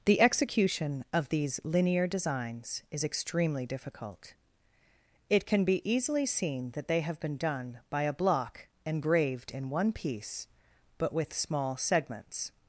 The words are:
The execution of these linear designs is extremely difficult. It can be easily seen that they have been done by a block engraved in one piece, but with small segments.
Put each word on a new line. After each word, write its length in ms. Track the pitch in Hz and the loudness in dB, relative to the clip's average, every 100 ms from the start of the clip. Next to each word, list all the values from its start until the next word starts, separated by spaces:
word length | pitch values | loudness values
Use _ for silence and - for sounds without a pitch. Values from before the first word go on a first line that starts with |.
The 140 | - 208 | 4 6
execution 840 | 240 - 254 - 190 - 151 139 - | 6 4 0 4 2 2 -4 -4 -2
of 160 | 170 143 | -2 0
these 300 | 156 143 - | 0 0 -4
linear 440 | 151 175 180 180 180 | 0 2 4 2 0
designs 760 | 190 165 135 117 117 117 - _ | -2 -2 -2 -4 -8 -10 -12 _
is 140 | 151 | -4
extremely 640 | 147 - - 170 165 143 123 | -4 -4 -2 0 2 0 -4
difficult. 680 | 131 139 - 107 95 - - _ _ _ _ _ _ _ _ _ | -6 -8 -10 -12 -12 -20 -20 _ _ _ _ _ _ _ _ _
It 180 | 202 - | 2 4
can 200 | 208 185 | 2 4
be 160 | 190 202 | 2 2
easily 360 | 240 247 294 277 | 0 0 0 0
seen 440 | - - 135 127 | -2 -2 -2 -4
that 180 | 147 - | -8 -2
they 140 | 165 | 0
have 180 | 156 160 | 0 -4
been 160 | 160 139 | -4 -2
done 440 | 160 135 123 120 _ | -2 -2 -6 -12 _
by 140 | 147 | -2
a 100 | 147 | -2
block 540 | 139 190 143 117 - - _ - | 2 2 2 0 -10 -20 _ -4
engraved 680 | 156 147 165 143 127 - | -2 4 4 4 -2 -8
in 160 | 127 131 | -8 -4
one 240 | 147 214 | 0 0
piece, 560 | 214 160 110 - - - _ _ _ _ _ | 0 -4 -4 -8 -12 -14 _ _ _ _ _
but 140 | 160 | -2
with 220 | 160 147 | 0 -2
small 420 | - - 151 135 131 | -4 -2 -2 -2 -2
segments. 760 | - 170 131 107 - - - _ | 0 0 0 -12 -12 -12 -12 _